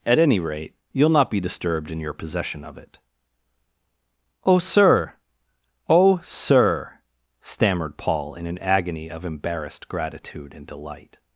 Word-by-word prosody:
At 120 +5 +4
any 145 - +4
rate, 75 -2 -7 0.2
you'll 145 +4 +3
not 150 -4 +4
be 105 - 0
disturbed 85 -3 -4
in 80 - -6
your 75 -1 -6
possession 80 +1 -7
of - - -15
it." - - -21 1.4
"Oh, 185 -1 +5
sir! 190 +2 +4 0.7
oh, 185 +3 +6
sir!" - - +2 0.4
stammered 85 -8 -2
Paul 75 -1 -4
in 85 - -10
an 85 +1 -6
agony 90 -4 -1
of 80 +3 -11
embarrassed 80 -1 -7
gratitude 70 -2 -8
and 70 +1 -17
delight. 75 0 -14
85 Hz, 135 wpm, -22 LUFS, 75-120 Hz, 1.4 s, oh